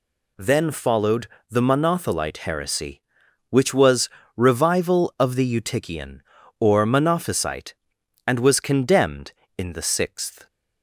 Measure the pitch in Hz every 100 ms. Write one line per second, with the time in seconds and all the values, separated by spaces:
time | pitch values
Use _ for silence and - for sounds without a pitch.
0 | _ _ _ - 98 147 160 143 127 113
1 | 104 117 - _ _ 120 127 135 165 180
2 | 131 82 78 - - 76 71 - 73 71
3 | _ _ _ _ _ 123 135 131 135 123
4 | - - _ - 127 120 160 180 175 180
5 | 175 - 131 127 127 117 - 120 - 80
6 | 69 67 _ _ - _ 110 104 107 135
7 | 160 170 - - 78 65 - _ _ _
8 | _ _ - 123 131 131 - 139 123 190
9 | 92 71 71 _ _ - 90 82 - -
10 | 87 - - - - _ _ _